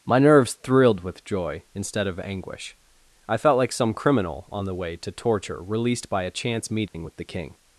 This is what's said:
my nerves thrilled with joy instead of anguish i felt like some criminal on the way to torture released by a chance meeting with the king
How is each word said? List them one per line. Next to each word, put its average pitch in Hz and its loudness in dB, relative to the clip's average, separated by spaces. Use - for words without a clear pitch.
my 120 4
nerves 139 6
thrilled 123 4
with 90 -10
joy 85 -4
instead 98 -4
of 92 -6
anguish - -10
i 110 0
felt 143 4
like 127 2
some 113 0
criminal 92 0
on 101 -6
the 95 -4
way 87 -6
to 92 -10
torture 101 -2
released 117 -4
by 95 -2
a 92 -6
chance 117 -6
meeting 104 -4
with 80 -14
the 85 -10
king 80 -10